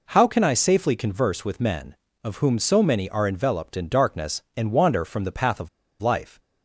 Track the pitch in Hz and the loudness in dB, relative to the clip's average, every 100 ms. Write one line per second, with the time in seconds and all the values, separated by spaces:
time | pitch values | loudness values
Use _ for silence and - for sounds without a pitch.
0 | - 185 233 240 180 123 - 190 - 117 | 2 4 4 4 2 2 2 2 2 0
1 | 107 98 117 87 104 - 120 80 65 - | -2 -2 -2 -2 -6 -2 -2 -2 -8 -20
2 | _ _ 113 98 147 113 - 202 190 110 | _ _ -12 -2 0 0 2 2 4 0
3 | 92 107 101 92 135 90 80 92 85 127 | -2 -2 -2 0 -2 -2 -6 -8 0 2
4 | 131 90 78 - _ - 110 117 180 98 | 2 -2 -8 -8 _ -6 -2 2 2 2
5 | 80 110 92 - 127 104 82 _ _ _ | -4 -6 -6 -2 -4 -4 -10 _ _ _
6 | 113 104 - - _ _ | -2 -2 -6 -20 _ _